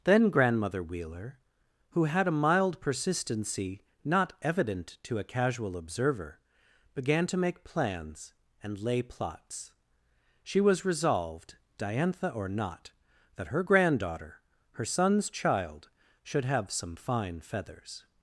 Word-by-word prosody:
Then 210 +4 +8
Grandmother 115 - +3
Wheeler, 85 - -10 0.5
who 170 -2 +2
had 185 +5 +2
a - - +3
mild 165 +3 +4
persistency 110 - -2 0.2
not 185 +5 +2
evident 95 - -2
to 115 -4 -4
a - - -4
casual 120 -7 -2
observer, 85 - -2 0.6
began 150 +6 +2
to 185 - -2
make 175 -1 -1
plans 85 - -5 0.3
and 105 -1 -7
lay 120 +3 0
plots. - - -9 0.7
She 195 - +1
was 195 -2 +5
resolved, 150 - 0 0.2
Diantha 175 - -1
or 100 -3 -4
not, 95 -4 -6 0.4
that - - -8
her 165 +9 0
granddaughter, 135 - +3 0.3
her 115 - -5
son's 195 - +3
child, 90 - -1 0.3
should 145 -3 -2
have 130 -8 0
some 85 -1 -3
fine 95 -5 -4
feathers. 80 - -10
125 Hz, 125 wpm, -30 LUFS, -, 0.7 s, Then